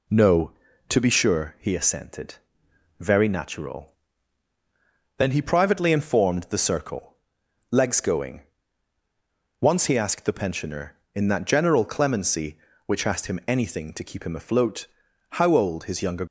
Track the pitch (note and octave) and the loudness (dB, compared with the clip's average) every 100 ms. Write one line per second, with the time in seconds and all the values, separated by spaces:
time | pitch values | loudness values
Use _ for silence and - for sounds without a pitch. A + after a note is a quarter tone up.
0 | _ G#2+ G2+ F2 D#2+ _ _ _ _ B2+ | _ 6 6 6 2 _ _ _ _ 2
1 | A#2+ - A#2 E2 D2+ - G#2 F2 - D2 | 2 2 2 2 -2 -6 -4 0 -2 -2
2 | B1+ - - - _ _ _ _ _ _ | -12 -14 -14 -16 _ _ _ _ _ _
3 | F2+ G2+ G#2+ F#2 - - C#2 C#2 C#2+ _ | 0 2 2 -2 -6 -10 -10 -10 -16 _
4 | _ _ _ _ _ _ _ _ _ _ | _ _ _ _ _ _ _ _ _ _
5 | _ _ C3 C#3+ - E3+ F#3+ G3+ F3 D3+ | _ _ 0 0 2 2 2 2 2 2
6 | D3 A#2 F#2+ F2+ - G#2 - E2+ - C2 | 2 2 4 0 -4 -2 0 -2 -4 -14
7 | - _ _ _ _ _ _ B2 B2+ - | -14 _ _ _ _ _ _ 2 2 0
8 | - D#2+ C2+ D2 _ _ _ _ _ _ | 0 -2 -4 -12 _ _ _ _ _ _
9 | _ _ _ _ _ _ C#3 F3 - B2+ | _ _ _ _ _ _ 2 2 0 0
10 | G#2 - - - G2 F2 D#2+ D2 D2 _ | 0 -2 -4 -4 -6 -6 -8 -10 -12 _
11 | _ G2+ G2+ F#2+ F#2 C#3 E3+ C#3+ G#2 - | _ -4 -2 -2 0 2 4 2 0 -2
12 | C#3+ A#2 F#2 E2 D#2 - _ _ - G2+ | 0 0 -2 -4 -6 -10 _ _ -6 -2
13 | G#2+ F#2 - F#2 - B2+ A2 F2+ D#2 - | -2 -2 -4 -6 -2 -2 -2 -6 -10 -12
14 | F2+ G2+ F2+ D#2+ - A#2+ A#2+ - - _ | -12 -8 -8 -8 -2 0 0 -4 -16 _
15 | _ _ _ - F3 D3+ F#2+ D#2+ - F#2 | _ _ _ 0 2 4 2 -4 -8 -4
16 | F#2 F2 F2+ | -4 -4 -6